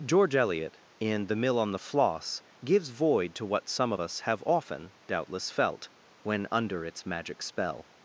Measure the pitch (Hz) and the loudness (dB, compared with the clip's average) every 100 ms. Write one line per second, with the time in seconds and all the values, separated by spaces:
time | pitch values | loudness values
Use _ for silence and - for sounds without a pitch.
0 | 139 180 190 135 113 82 80 - - - | 4 4 6 4 2 2 -4 -8 -20 -4
1 | 110 107 98 107 127 120 107 95 - 143 | -2 0 0 0 2 2 2 -2 0 2
2 | 117 80 - - - - 127 196 151 120 | 2 0 -8 -10 -12 -12 2 2 0 0
3 | 156 117 90 - 104 101 - - 123 98 | 4 4 2 -4 -2 -2 -2 -2 0 0
4 | 85 - - 110 - 165 - 73 90 - | -2 -4 -2 0 2 0 0 -10 -10 -18
5 | - 90 - 92 - - 110 69 - - | -4 -4 -2 -6 -4 0 0 0 -14 -20
6 | - - 104 104 101 113 110 90 82 - | -20 -10 -4 -2 0 -2 0 -4 -6 -8
7 | - 85 82 - - - 87 65 - - | -6 -6 -6 -10 -8 -4 -4 -4 -12 -20